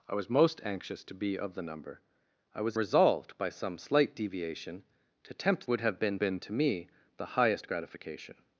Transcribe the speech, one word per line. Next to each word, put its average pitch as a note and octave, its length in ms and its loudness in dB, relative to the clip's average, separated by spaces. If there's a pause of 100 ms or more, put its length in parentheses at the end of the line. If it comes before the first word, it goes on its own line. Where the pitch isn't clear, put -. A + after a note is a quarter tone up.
I - 80 -4
was G2+ 140 -2
most D3 340 4
anxious G2 420 -6
to - 80 -14
be G2 240 -2
of F#2 160 -4
the F#2+ 80 -6
number, D#2 400 -8 (520)
I A2 80 -6
was A2 180 0
resolved, A2 640 4
by F#2 120 -2
some F2+ 300 -6
slight D3 340 4
deviation, F2+ 720 -6 (400)
to - 100 -16
tempt - 340 0
would A#2+ 140 2
have A2 180 0
been G2 220 0
been F#2+ 240 0
to G#2 120 -10
me A2+ 360 0 (280)
the F#2 100 -6
highest A2+ 420 2
gratification. - 680 -8 (240)